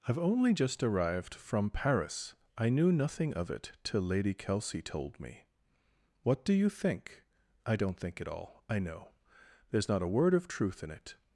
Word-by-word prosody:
'I've 120 - +1
only 225 +8 +4
just 130 -8 0
arrived 90 -6 0
from 105 -2 -1
Paris. - - -1 0.2
I 115 0 +2
knew 155 +9 +5
nothing 155 -1 +1
of 85 0 -4
it - - -9
till 105 - 0
Lady 95 +2 0
Kelsey 100 +2 -3
told - - -7
me.' - - -14 0.8
'What 130 +2 +2
do 200 - +4
you 200 +1 +5
think?' 195 -3 -4 0.4
'I 110 - +2
don't 95 -4 -2
think 90 -2 -7
at - - -7
all; - - -10
I 110 -3 0
know 85 -4 -7 0.6
there's 110 -1 +1
not 100 -3 +2
a 90 - -1
word 155 - +4
of 180 0 +4
truth 105 - -3
in 80 - -9
it. 80 - -14
110 Hz, 185 wpm, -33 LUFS, -, 0.8 s, knew